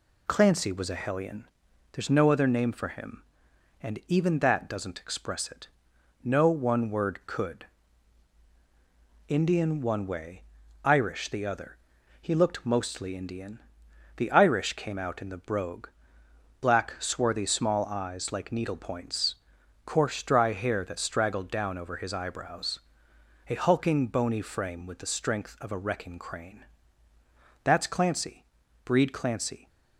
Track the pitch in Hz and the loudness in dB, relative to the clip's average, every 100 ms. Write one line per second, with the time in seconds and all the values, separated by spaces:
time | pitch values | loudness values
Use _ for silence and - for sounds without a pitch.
0 | _ _ - - 208 170 104 92 92 90 | _ _ -4 4 6 6 -2 -4 -6 -4
1 | - 95 98 107 - _ _ _ _ - | -6 -6 -6 -12 -16 _ _ _ _ -8
2 | - 143 151 147 131 120 120 113 - - | 2 6 6 6 4 4 0 -2 -8 -8
3 | 107 - _ _ _ _ _ _ 117 107 | -14 -16 _ _ _ _ _ _ -8 -8
4 | - 180 180 156 135 104 - 101 95 - | 0 2 2 2 4 2 -2 -8 -8 -12
5 | - - - 92 - - - _ _ _ | -10 -8 -6 -6 -8 -12 -20 _ _ _
6 | _ _ 120 135 165 165 120 120 113 107 | _ _ 0 4 4 4 2 2 2 0
7 | 101 90 - - 92 78 - _ _ _ | 0 -2 -8 -4 -4 -6 -20 _ _ _
8 | _ _ _ _ _ _ _ _ _ _ | _ _ _ _ _ _ _ _ _ _
9 | _ - - 147 160 175 160 156 117 107 | _ -20 -2 0 2 2 2 0 0 -2
10 | 95 87 82 92 - - - - 135 147 | -2 -6 -8 -16 -20 -20 -20 -2 4 4
11 | 101 - - 107 101 95 85 - _ _ | 4 -6 -8 -4 -4 -6 -10 -18 _ _
12 | _ - - 160 170 - 120 120 - - | _ -12 -2 4 4 4 2 2 2 -8
13 | 95 92 90 92 95 113 - _ - - | -8 -8 -8 -10 -12 -16 -20 _ -20 -20
14 | - - 123 147 196 107 - - - 98 | -20 -4 4 6 6 4 -2 -6 -8 -6
15 | 92 - 98 92 - 104 87 104 - _ | -6 -8 -10 -12 -4 -2 -2 -8 -16 _
16 | _ - - - _ _ 127 117 - - | _ -20 -20 -20 _ _ 4 4 2 -8
17 | - - 120 107 98 - 113 104 104 101 | -6 0 2 2 -2 0 2 2 0 -4
18 | 92 90 - 101 - 113 113 87 - 87 | -6 -6 -6 -6 -4 -4 -4 -6 -8 -10
19 | - - - - _ _ _ _ - 160 | -8 -2 -2 -4 _ _ _ _ 0 2
20 | 143 - - 131 117 98 123 107 90 - | 2 -2 2 4 4 2 -2 -2 -4 -6
21 | - - 107 101 90 110 101 92 87 85 | -2 0 0 0 -4 -4 -2 -6 -8 -8
22 | 95 95 90 85 85 87 - - _ _ | -6 -4 -6 -8 -12 -8 -8 -8 _ _
23 | _ - _ _ - 120 - 170 170 151 | _ -20 _ _ -8 0 4 4 4 2
24 | 120 123 120 110 98 - 95 87 90 90 | 2 2 2 -2 -4 -6 -6 -6 -12 -10
25 | - - - 107 - - 98 98 101 98 | -6 -4 -2 -2 -4 -12 -8 -4 -4 -4
26 | 90 87 - 85 87 107 - _ _ _ | -8 -12 -10 -12 -14 -20 -20 _ _ _
27 | _ _ _ _ _ _ - 170 - - | _ _ _ _ _ _ 4 4 4 0
28 | 180 156 - - _ _ _ _ - 123 | 0 0 -6 -12 _ _ _ _ 2 4
29 | 135 - 131 110 - - _ _ _ | 4 0 -4 -4 -6 -10 _ _ _